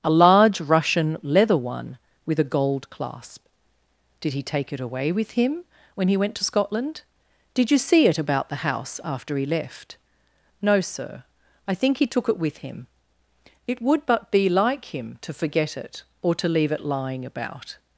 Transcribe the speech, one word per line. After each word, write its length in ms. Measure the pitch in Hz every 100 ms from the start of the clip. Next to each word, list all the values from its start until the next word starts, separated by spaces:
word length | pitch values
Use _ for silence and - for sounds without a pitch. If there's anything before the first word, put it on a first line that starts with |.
"A 60 | 160
large 500 | 160 175 196 220 196
Russian 580 | 147 160 - 175 156 160
leather 360 | 147 160 214 165
one 420 | 120 123 117 131 _ _
with 140 | - 156
a 100 | 139
gold 400 | 143 139 139 -
clasp." 560 | - 131 120 - - _ _ _ _ _ _ _ _
"Did 140 | 156
he 80 | 135
take 320 | - 151 139
it 60 | 139
away 320 | 123 127 147
with 200 | 185 220
him 320 | - 247 330 - _ _
when 120 | - 185
he 80 |
went 200 | 196 202
to 100 | 196
Scotland? 560 | - 208 202 214 277 311 _ _ _ _ _
Did 160 | - 240
you 80 | 277
see 300 | - 339 247
it 100 | 156
about 300 | 147 135 -
the 160 | 143
house 380 | 156 120 131 -
after 340 | 170 131 - 139
he 80 |
left?" 520 | 139 160 131 - - - _ _ _ _ _ _
"No, 180 | 202 202
sir. 460 | 175 - 131 - - _ _ _ -
I 80 |
think 220 | 185 269 262
he 100 | 262
took 220 | 254 -
it 100 | 190
with 200 | 160 -
him. 280 | 131 127 127 _ _ _ _ _ _ _ -
It 140 | 247
would 240 | 233 302
but 260 | - 233 -
be 180 | 202 190
like 460 | 180 226 277 -
him 240 | 143 113 120
to 120 | -
forget 440 | 147 156 160 156 135
it, 260 | - - _ _
or 120 | 175
to 120 | 170 170
leave 240 | 165 151
it 140 | 151
lying 400 | 147 139 131 131
about." 520 | 127 127 117 131 - - _